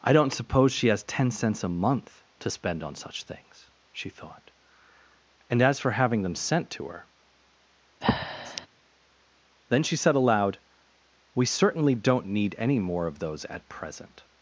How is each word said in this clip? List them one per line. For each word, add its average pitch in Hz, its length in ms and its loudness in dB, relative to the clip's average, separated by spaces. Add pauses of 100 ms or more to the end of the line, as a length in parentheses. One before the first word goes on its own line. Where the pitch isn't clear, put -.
"I 131 100 4
don't 147 200 6
suppose 131 380 2
she - 160 0
has 104 160 2
ten 127 280 0
cents 107 320 -2
a 92 60 -2
month 98 540 -2 (160)
to - 100 -4
spend 85 380 -4
on 71 100 -10
such - 300 -14
things," - 460 -20 (200)
she - 180 -12
thought, - 440 -18 (1000)
"and 120 100 2
as 135 200 4
for 127 100 0
having 113 320 2
them 90 140 -2
sent - 340 -2
to - 160 -10
her" 85 220 -16 (2500)
Then 127 120 4
she 165 140 -2
said 147 200 2
aloud, 107 420 2 (800)
"We 127 100 2
certainly 156 480 2
don't 117 320 0
need 101 320 -2
any 120 220 0
more 87 260 -2
of 76 140 -8
those 78 240 -6
at - 240 -14
present. - 560 -16 (160)